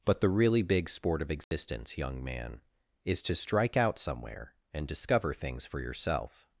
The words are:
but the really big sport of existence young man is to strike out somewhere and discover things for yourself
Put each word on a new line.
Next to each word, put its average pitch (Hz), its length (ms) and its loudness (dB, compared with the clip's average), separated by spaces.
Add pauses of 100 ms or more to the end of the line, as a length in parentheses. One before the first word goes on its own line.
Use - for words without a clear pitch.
but 98 160 4
the 101 80 6
really 113 320 6
big 90 280 2
sport 82 320 0
of 76 100 -2
existence 73 640 -2
young 65 260 -4
man 58 380 -8 (440)
is 90 180 2
to - 120 0
strike 110 420 0
out 117 220 2
somewhere 60 560 -6 (180)
and 76 140 -4
discover 78 460 0
things 64 320 -6
for - 140 -6
yourself 62 680 -4 (120)